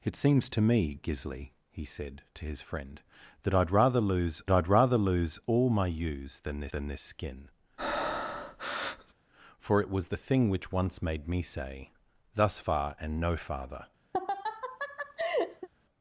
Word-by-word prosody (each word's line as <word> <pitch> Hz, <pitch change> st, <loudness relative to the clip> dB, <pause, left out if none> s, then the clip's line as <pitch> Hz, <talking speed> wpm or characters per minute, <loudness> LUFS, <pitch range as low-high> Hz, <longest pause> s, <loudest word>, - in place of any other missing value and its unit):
It -, -, -3 dB
seems 140 Hz, -3 st, +5 dB
to 120 Hz, -3 st, +1 dB
me, 105 Hz, -11 st, +4 dB
Gisli, 65 Hz, 0 st, -6 dB, 0.2 s
he 75 Hz, -, -9 dB
said 70 Hz, -1 st, -9 dB
to -, -, -10 dB
his 75 Hz, -3 st, -6 dB
friend, 70 Hz, +2 st, -9 dB, 0.4 s
that 100 Hz, -, 0 dB
I'd 90 Hz, -3 st, +5 dB
rather 125 Hz, +6 st, +6 dB
lose 90 Hz, -5 st, +1 dB
I'd 90 Hz, -3 st, +6 dB
rather 120 Hz, +6 st, +7 dB
lose 90 Hz, -3 st, +1 dB
all 120 Hz, +2 st, +4 dB
my 100 Hz, -5 st, +3 dB
ewes 80 Hz, -5 st, -4 dB
than 75 Hz, -1 st, -6 dB
this 70 Hz, -2 st, -8 dB
than 70 Hz, +1 st, -5 dB
this 70 Hz, -2 st, -3 dB
skin, 65 Hz, +1 st, -4 dB, 2.1 s
for 105 Hz, -1 st, +3 dB
it -, -, -4 dB
was 95 Hz, -2 st, -1 dB
the -, -, -5 dB
thing 130 Hz, -5 st, +4 dB
which 95 Hz, 0 st, -2 dB
once 90 Hz, -1 st, 0 dB
made 80 Hz, -2 st, -4 dB
me 90 Hz, +1 st, 0 dB
say, 65 Hz, -4 st, -6 dB, 0.4 s
'Thus -, -, +5 dB
far 75 Hz, 0 st, -1 dB
and 80 Hz, +1 st, -4 dB
no 85 Hz, 0 st, +1 dB
farther!' 65 Hz, -4 st, -8 dB
85 Hz, 150 wpm, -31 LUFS, 75-100 Hz, 2.1 s, rather